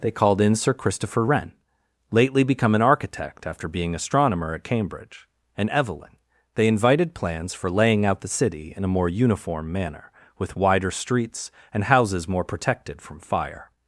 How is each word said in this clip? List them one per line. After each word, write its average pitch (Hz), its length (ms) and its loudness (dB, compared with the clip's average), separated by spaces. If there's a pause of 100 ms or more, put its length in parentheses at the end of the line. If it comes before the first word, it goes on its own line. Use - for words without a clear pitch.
They - 100 -2
called 101 300 2
in 104 140 4
Sir 123 180 0
Christopher - 520 -2
Wren, 127 300 0 (580)
lately 131 340 4
become 127 280 2
an 107 80 4
architect 117 640 0
after 80 220 -8
being 85 280 -4
astronomer 85 600 0
at 78 80 -12
Cambridge, - 640 -6 (300)
and 107 140 -2
Evelyn: 104 440 -4 (400)
they 110 140 4
invited 127 460 2
plans 85 380 -6
for - 160 -6
laying 104 360 4
out 98 160 0
the - 140 -8
City 78 420 -2
in 98 80 -4
a 92 100 0
more 90 140 2
uniform 87 640 -2
manner 82 400 -6 (260)
with 95 160 -6
wider 95 360 2
streets - 600 -4 (220)
and 104 100 0
houses 101 460 2
more 90 160 -2
protected - 560 -6
from 78 180 -18
fire. 80 520 -6 (160)